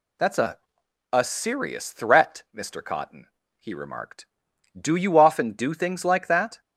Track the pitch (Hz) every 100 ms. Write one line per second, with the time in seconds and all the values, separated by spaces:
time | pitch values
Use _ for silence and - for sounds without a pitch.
0 | _ _ 185 - 113 - _ _ _ _
1 | _ 123 123 - 226 269 156 62 - -
2 | 113 143 - - _ - 101 - - 78
3 | 69 69 - _ _ _ - 78 71 58
4 | 57 - - _ _ _ _ 92 139 175
5 | 196 160 156 151 117 104 127 160 180 180
6 | 175 185 - 175 202 - _